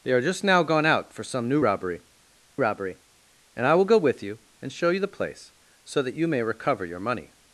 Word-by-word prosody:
They - - -3
are 125 -1 +4
just 185 +5 -2
now 185 -3 +6
gone 155 -1 +2
out 155 - +3
for 110 - -10
some 120 +2 -5
new 145 +4 +2
robbery 90 - 0 0.6
robbery, 95 -2 -2 0.6
and 120 - -1
I 155 - +6
will 185 +3 +6
go 225 +2 +6
with 215 - +1
you 105 +2 -9 0.2
and 135 - -10
show 170 +6 +1
you 185 +3 0
the 200 - -1
place, 200 - -9 0.3
so 145 - -1
that 125 -2 -6
you 165 +2 -1
may 135 -7 0
recover 115 -1 -2
your 90 0 -10
money." 100 - -5
140 Hz, 230 wpm, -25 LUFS, 110-170 Hz, 0.6 s, now